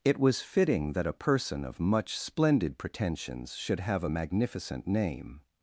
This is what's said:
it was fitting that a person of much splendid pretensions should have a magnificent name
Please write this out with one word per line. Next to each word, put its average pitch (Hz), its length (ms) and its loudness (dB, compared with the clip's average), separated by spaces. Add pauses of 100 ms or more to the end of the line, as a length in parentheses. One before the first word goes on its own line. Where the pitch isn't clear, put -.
it 139 160 4
was 135 220 4
fitting 98 520 2
that 85 120 0
a 80 80 0
person 123 500 0
of 62 160 -10
much 101 380 0
splendid 139 640 2
pretensions 65 760 -6
should 95 260 -2
have 95 220 -2
a 80 60 -2
magnificent 82 800 -2
name 73 540 -2 (220)